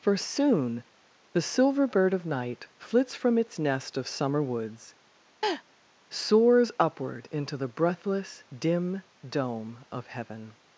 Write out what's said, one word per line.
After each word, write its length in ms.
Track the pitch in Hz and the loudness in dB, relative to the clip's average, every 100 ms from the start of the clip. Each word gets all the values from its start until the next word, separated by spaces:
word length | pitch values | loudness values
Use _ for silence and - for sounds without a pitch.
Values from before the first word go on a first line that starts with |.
For 160 | 208 196 | 2 0
soon 640 | - - 285 190 123 117 - _ _ _ _ | -2 0 4 4 2 -4 -10 _ _ _ _
the 80 | 180 | -2
silver 440 | - - 269 277 | 0 2 4 4
bird 280 | 269 202 185 | 2 4 2
of 120 | 190 | 0
night 420 | 170 139 123 120 - _ | -2 -4 -4 -8 -14 _
Flits 360 | - 233 262 | 0 2 2
from 240 | - 247 233 | 0 2 2
its 220 | 226 - | 0 -2
nest 380 | 147 135 - 135 | 0 0 -2 -6
of 100 | 123 | -6
summer 340 | - 139 147 | -2 0 0
woods; 540 | 139 120 110 113 - _ _ _ _ _ 427 302 _ _ _ _ _ | 0 -4 -6 -10 -20 _ _ _ _ _ -4 -4 _ _ _ _ _
Soars 640 | - - 214 233 240 226 - | -10 2 6 6 6 4 2
upward 480 | 165 - 131 127 - | 0 0 -10 -10 -8
Into 280 | 151 143 139 | -6 -6 -6
the 100 | 131 | -6
breathless, 760 | 113 170 170 202 196 190 - - 123 | 0 0 0 -4 -4 -6 -16 -18 -4
dim, 460 | 160 175 180 190 - _ 135 | 0 0 -2 -6 -10 _ -6
dome 560 | 143 127 113 110 117 - | -4 -2 -4 -8 -14 -12
of 160 | 123 - | -12 -10
heaven. 480 | 131 113 110 110 110 _ | -10 -10 -12 -16 -20 _